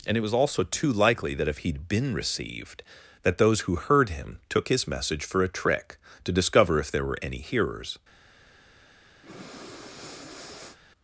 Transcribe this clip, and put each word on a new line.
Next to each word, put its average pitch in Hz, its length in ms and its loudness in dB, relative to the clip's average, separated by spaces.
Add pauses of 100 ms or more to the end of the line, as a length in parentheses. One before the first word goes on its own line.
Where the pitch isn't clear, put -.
And 104 120 0
it 113 40 2
was 107 140 0
also 139 300 2
too - 280 0
likely 104 440 4
that 73 120 0
if 78 120 -2
he'd 78 280 -4
been 123 260 0
received, 57 720 -6 (400)
that 90 140 2
those 110 240 6
who 90 140 0
heard 135 340 4
him 62 380 -10
took - 220 0
his 127 180 0
message 73 380 -4
for 92 180 0
a 92 60 0
trick - 480 -2 (260)
to - 80 -2
discover 90 480 6
if 71 120 -4
there 67 140 -2
were 67 160 -4
any 64 180 -8
hearers. 60 600 -4 (3000)